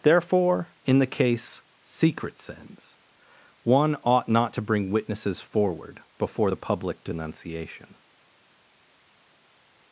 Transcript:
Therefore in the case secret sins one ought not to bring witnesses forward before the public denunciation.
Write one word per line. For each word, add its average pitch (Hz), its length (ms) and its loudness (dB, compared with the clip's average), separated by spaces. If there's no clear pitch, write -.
Therefore 180 720 2
in 135 140 4
the 135 80 2
case 123 540 -2
secret - 580 -2
sins - 580 -18
one 143 400 4
ought 123 240 2
not 113 280 0
to - 80 -4
bring 104 300 -2
witnesses 104 500 -4
forward 92 600 -4
before 101 340 -2
the 95 100 -2
public 92 460 -6
denunciation. 82 920 -10